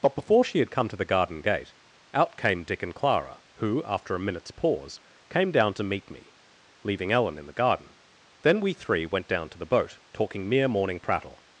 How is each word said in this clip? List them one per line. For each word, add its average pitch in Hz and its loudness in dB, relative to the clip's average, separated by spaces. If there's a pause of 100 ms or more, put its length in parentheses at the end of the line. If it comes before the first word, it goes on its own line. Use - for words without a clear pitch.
But 139 2
before 220 4
she - 0
had 117 2
come 120 0
to 101 -8
the 95 -2
garden 87 2
gate, 80 -2 (400)
out 160 2
came 95 0
Dick - -4
and 87 -8
Clara, 90 0 (140)
who, 110 -2
after 98 -4
a 90 -4
minute's 95 -6
pause, 73 -4 (300)
came 185 0
down 107 4
to 110 -4
meet 98 -4
me, - -18 (500)
leaving 98 -2
Ellen 110 2
in 73 -14
the 76 -16
garden; 117 0 (480)
then 180 4
we 196 0
three 82 -2
went 92 -2
down 85 -2
to - -18
the 85 -6
boat, - 0 (120)
talking 101 -4
mere 135 2
morning 98 0
prattle. - -4 (180)